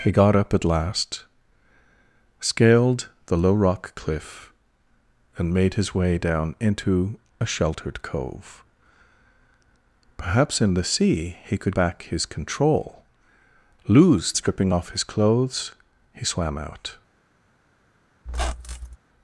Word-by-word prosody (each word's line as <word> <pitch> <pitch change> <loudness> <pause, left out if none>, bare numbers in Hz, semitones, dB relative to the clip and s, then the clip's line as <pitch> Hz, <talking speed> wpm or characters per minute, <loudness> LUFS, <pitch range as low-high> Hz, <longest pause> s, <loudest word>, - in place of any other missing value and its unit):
He 105 - +3
got 100 +2 +6
up 100 0 +2
at 100 - +1
last, 85 +4 -1 1.1
scaled 120 +2 +4 0.2
the 90 - 0
low 95 +3 +4
rock 95 -3 0
cliff, 75 0 -9 0.9
and 85 0 -2
made 95 0 +2
his 100 -3 -2
way 90 -2 +1
down 80 -2 -2
into 100 -2 -1 0.2
a 115 - -1
sheltered 80 -7 -3
cove. - - -10 1.5
Perhaps 125 +12 +1
in 105 -5 +3
the 90 0 0
sea 90 - 0
he 100 - -3
could 100 -1 -4
back 90 -2 -1
his - - -3
control - - -1 0.9
lose - - +6
stripping 95 -2 0
off 90 0 -2
his - - -1
clothes, 115 +5 0 0.4
he - - -12
swam 80 -5 -2
out. 75 - -11
95 Hz, 110 wpm, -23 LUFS, 85-105 Hz, 1.5 s, got